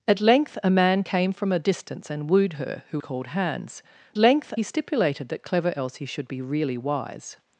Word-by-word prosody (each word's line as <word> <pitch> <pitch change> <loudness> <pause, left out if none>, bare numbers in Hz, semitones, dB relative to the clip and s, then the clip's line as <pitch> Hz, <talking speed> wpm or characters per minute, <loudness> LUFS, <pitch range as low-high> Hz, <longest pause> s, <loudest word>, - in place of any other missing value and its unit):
At 205 -2 +5
length 245 +8 +5
a 185 - +4
man 185 +1 +5
came 185 0 +1
from 200 0 -3
a 180 - +2
distance 180 0 -3
and 150 0 -6
wooed 195 +1 +4
her, 145 -3 -7
who 150 - -4
called 130 -3 -7
Hans; 185 +5 -4 0.3
length 245 +8 +5
he 220 - -1
stipulated 210 - -1
that - - -6
Clever 175 -1 0
Elsie 135 +1 -6
should 135 0 -7
be 130 0 -7
really 140 -1 -2
wise. 140 +2 -6
175 Hz, 190 wpm, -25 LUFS, 145-195 Hz, 0.3 s, At